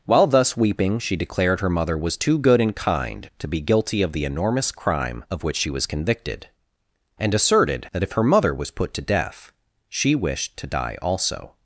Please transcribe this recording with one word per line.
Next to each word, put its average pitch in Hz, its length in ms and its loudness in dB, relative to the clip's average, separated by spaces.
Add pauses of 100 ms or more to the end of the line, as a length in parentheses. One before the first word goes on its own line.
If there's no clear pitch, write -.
While 139 220 6
thus 131 300 4
weeping 104 420 2
she - 160 -2
declared 90 440 0
her 95 100 0
mother 82 280 0
was 82 200 -2
too 156 220 2
good 127 200 6
and 110 160 0
kind 139 540 -4 (100)
to - 80 -8
be 78 140 -2
guilty 110 400 0
of 85 120 -2
the 73 120 -2
enormous 98 460 -2
crime 62 580 -4
of 82 140 -6
which 78 140 -2
she - 120 -2
was 67 180 -4
convicted, 78 600 -4 (720)
and 104 160 0
asserted 107 600 2
that 90 100 0
if - 100 -4
her 110 100 2
mother 131 300 4
was 71 180 -6
put - 240 -6
to - 60 -6
death - 500 -4 (420)
she 143 220 2
wished 80 420 -4
to - 80 -10
die 62 360 -4
also. - 520 -4 (120)